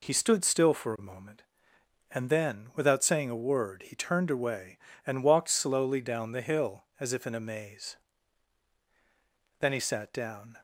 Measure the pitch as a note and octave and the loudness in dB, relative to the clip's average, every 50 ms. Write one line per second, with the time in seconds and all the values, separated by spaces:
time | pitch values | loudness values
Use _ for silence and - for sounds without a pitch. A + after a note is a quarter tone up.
0 | - - - - - - A3+ G3 - - - - E3 D#3+ C#3+ - - B2 A2 G#2 | -4 -2 -2 0 4 4 4 4 4 0 4 6 6 6 4 2 -2 -6 -6 -6
1 | G2+ F#2+ F#2 F#2+ F#2+ G2+ A2 - _ _ _ _ _ _ _ _ _ _ _ _ | -8 -14 -16 -16 -16 -18 -20 -20 _ _ _ _ _ _ _ _ _ _ _ _
2 | _ _ - C3 B2 B2 D3+ D#3+ D#3+ D3 A2 G2+ G#2+ B2 - - C#3 C#3+ C3+ C3+ | _ _ -6 -6 0 2 2 2 2 0 -4 -6 -14 -8 -4 2 4 4 4 6
3 | - - F3 D3+ C#3+ B2 A#2+ A2+ A#2 C3 C#3+ C3 A2+ G2 F#2+ F#2 - - - - | 4 2 2 2 0 -2 -4 -4 0 0 0 0 0 -2 -6 -14 -16 -16 -10 -10
4 | - - F3 F3 F#3 E3 C#3+ B2 A#2+ A#2+ A2+ G2 F#2 F#2 - _ - - - - | -2 0 0 0 2 0 0 0 0 -2 -4 -4 -10 -16 -20 _ -20 -20 -20 -10
5 | _ - C3 C3+ B2+ C#3+ D#3 E3 E3 - - - - D3 C3 C3 C3+ C3 C#3 C3+ | _ -4 -4 2 6 6 6 6 6 0 -2 0 0 0 0 0 0 0 -2 -2
6 | A#2+ B2 A#2 A#2 A2+ A2+ A#2 B2+ A2+ - D#3 D#3 C#3 G#2 G2 A2+ _ _ _ _ | -2 -4 -4 -4 -4 -6 -6 -8 -4 -2 0 0 0 -2 -6 -10 _ _ _ _
7 | C#3+ B2 B2+ B2 - C3 A2+ A2+ A2 A2 A2 G#2+ G#2+ G#2 G2+ G2 - - - _ | -6 -4 -4 -4 -4 -6 -6 -6 -6 -8 -10 -10 -12 -14 -16 -14 -14 -14 -14 _
8 | _ _ _ _ _ _ _ _ _ _ _ _ _ _ _ _ _ _ _ _ | _ _ _ _ _ _ _ _ _ _ _ _ _ _ _ _ _ _ _ _
9 | _ _ _ _ _ _ _ _ _ _ _ _ - C#3 C3+ B2+ - - B2+ G#2+ | _ _ _ _ _ _ _ _ _ _ _ _ 0 0 0 0 -2 -4 -4 -6
10 | G#2 - - B2+ A#2+ A2 A2 G2+ G#2 A#2 A#2 - | -6 -8 -8 -8 -8 -8 -10 -12 -16 -20 -20 -20